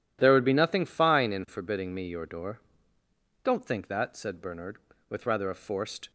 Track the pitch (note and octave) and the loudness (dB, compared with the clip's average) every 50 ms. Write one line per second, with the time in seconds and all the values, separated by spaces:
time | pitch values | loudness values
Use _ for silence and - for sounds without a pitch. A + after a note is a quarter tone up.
0 | _ _ _ - B2+ C3 C3+ C3+ A#2+ C3 C3 C#3+ E3 E3 - G3 E3+ - - - | _ _ _ 4 6 8 8 8 6 4 4 4 4 2 2 -2 -2 -2 0 2
1 | D#3+ D#3+ D#3 C#3+ B2+ A2 G2 F#2+ F#2 - - G#2+ F#2 F2+ G#2 F#2+ F#2+ F#2 F#2 F#2+ | 4 4 4 4 2 0 -2 -4 -6 -8 -10 -10 -6 -4 -4 -4 -4 -6 -6 -8
2 | F#2 F2 F2 E2+ E2 D#2+ - E2+ F2 G2 A#2 - _ _ _ _ _ _ _ _ | -6 -6 -8 -8 -10 -10 -10 -10 -8 -8 -10 -12 _ _ _ _ _ _ _ _
3 | _ _ _ _ _ _ _ _ _ C4 B3+ A3 - - B2 G#2 - _ G2 G2+ | _ _ _ _ _ _ _ _ _ -2 -2 -2 -2 -4 -6 -6 -4 _ -4 -4
4 | A2+ - - - - G#2+ F#2 E2+ F2+ F2+ E2+ E2+ F2 F#2+ A#2+ - _ _ _ _ | -4 -4 -6 -10 -8 -8 -8 -8 -10 -10 -10 -8 -10 -12 -12 -14 _ _ _ _
5 | _ _ G#2+ G#2 - A#2+ A2 G#2 G2 F#2+ F2+ - - - G#2 F#2+ G#2+ - - - | _ _ -10 -6 -2 -2 -2 -2 -2 -4 -6 -8 -8 -6 -4 -4 -4 -6 -8 -16
6 | - - | -16 -18